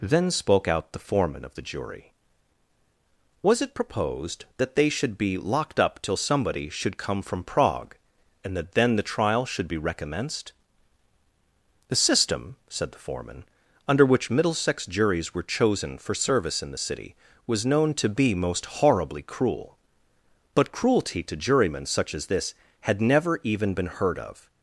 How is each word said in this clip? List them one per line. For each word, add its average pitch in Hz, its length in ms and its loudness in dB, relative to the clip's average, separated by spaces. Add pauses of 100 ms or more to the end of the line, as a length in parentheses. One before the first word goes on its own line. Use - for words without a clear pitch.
Then 165 300 2
spoke 98 360 4
out 82 260 0
the - 60 -10
foreman 78 460 0
of 65 80 -14
the - 80 -10
jury. - 500 -10 (1300)
Was 226 180 4
it 277 140 -4
proposed 78 720 -4 (120)
that 127 180 -2
they 151 140 4
should 123 280 -2
be 95 200 0
locked 127 420 -2
up - 220 2
till 98 160 -2
somebody 90 520 -2
should - 280 -6
come 98 240 -4
from 92 220 -6
Prague, 98 520 0 (480)
and 95 140 -4
that 85 160 -6
then 117 220 4
the 104 80 2
trial 113 420 0
should 98 220 -4
be 82 100 -4
recommenced? 82 760 -6 (1400)
The 127 60 -4
system, 85 600 2 (120)
said - 260 -6
the - 60 -20
foreman, - 460 -10 (420)
under 143 180 8
which 127 260 4
Middlesex 156 560 0
juries 92 480 0
were 87 80 -4
chosen 95 560 0
for - 160 -6
service 87 480 0
in 73 80 -10
the 65 80 -10
City - 400 -8 (280)
was 113 200 -2
known 151 300 2
to - 120 0
be 110 280 2
most 87 320 -2
horribly 85 560 2
cruel; - 560 -4 (760)
but - 160 4
cruelty 233 520 0
to - 120 -8
jurymen 82 500 2
such - 300 -2
as 76 120 -8
this - 280 -2 (260)
had 107 200 -2
never 156 420 2
even 104 320 0
been 92 120 -2
heard 87 300 -2
of. 53 320 -14 (140)